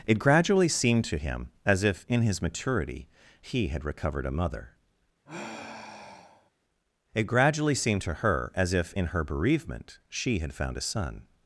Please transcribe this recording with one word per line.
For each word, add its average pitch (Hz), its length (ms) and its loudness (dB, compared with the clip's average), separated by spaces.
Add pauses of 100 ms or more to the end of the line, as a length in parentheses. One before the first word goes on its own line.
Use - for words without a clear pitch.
It 110 140 4
gradually 175 480 6
seemed 117 380 2
to - 120 -4
him 64 320 -6 (160)
as 98 180 4
if 101 240 2
in 117 140 0
his 107 200 0
maturity 90 640 -4 (340)
he 117 260 -2
had 73 180 -4
recovered 71 400 -4
a 67 60 -4
mother; 71 380 -4 (2500)
it 110 80 2
gradually 147 500 4
seemed 107 300 0
to 87 100 -2
her 78 400 0
as 92 180 2
if 90 220 0
in 92 160 -2
her 82 160 -2
bereavement 76 840 -2
she 113 320 -2
had 73 120 -4
found 64 240 -4
a - 40 -8
son. 58 460 -6 (200)